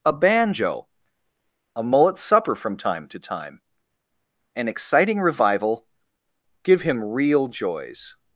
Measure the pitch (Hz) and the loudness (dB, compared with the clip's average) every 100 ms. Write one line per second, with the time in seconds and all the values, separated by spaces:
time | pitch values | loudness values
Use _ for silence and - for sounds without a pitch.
0 | 156 147 180 226 226 175 92 65 - _ | -2 2 2 2 0 0 -2 -4 -12 _
1 | _ _ _ _ _ _ _ 117 117 135 | _ _ _ _ _ _ _ -8 2 4
2 | 175 190 - 220 214 104 110 98 107 82 | 4 2 2 2 2 -6 -6 -4 -4 -6
3 | 76 90 - 87 73 - _ _ _ _ | -10 -18 -10 -10 -10 -18 _ _ _ _
4 | _ _ _ _ _ 120 113 - - 143 | _ _ _ _ _ -6 -6 -4 2 4
5 | 196 208 180 139 104 101 107 113 _ _ | 4 2 -2 2 2 2 -2 -4 _ _
6 | _ _ _ _ _ _ - 185 165 123 | _ _ _ _ _ _ 2 2 2 -4
7 | 107 120 147 147 135 113 98 80 62 - | -4 -2 2 2 0 -4 -4 -6 -10 -14
8 | - - _ | -18 -20 _